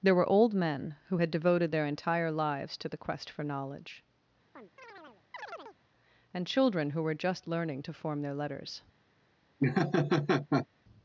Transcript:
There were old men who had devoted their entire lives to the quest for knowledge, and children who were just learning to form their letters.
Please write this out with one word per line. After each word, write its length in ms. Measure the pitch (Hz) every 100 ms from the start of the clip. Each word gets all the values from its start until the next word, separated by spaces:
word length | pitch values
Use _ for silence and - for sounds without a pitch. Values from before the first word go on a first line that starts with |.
There 120 | 190
were 120 | 180 -
old 280 | 196 233
men 400 | 196 170 139 160 147 _
who 100 | 180
had 120 | 170
devoted 420 | 160 175 175 170
their 140 | 156 147
entire 460 | 147 - 170 165
lives 460 | 156 151 139 160 -
to 100 | -
the 80 | 156
quest 340 | - 156 -
for 140 | -
knowledge, 580 | 147 139 135 139 - - _ _ _ _ _ 294 240 - 494 392 302 202 _ - - 622 330 - _ _ _ _ _
and 140 | 180 180
children 440 | 262 262 185 147
who 120 | 151
were 120 | 160
just 320 | 156 180 180
learning 380 | 165 165 165 135
to 120 | 143
form 280 | 151 160 147
their 140 | 143 143
letters. 460 | 147 139 - - _ _ _ _ _ _ _ _ 139 - 151 175 143 165 147 147 - 131 - _ _ -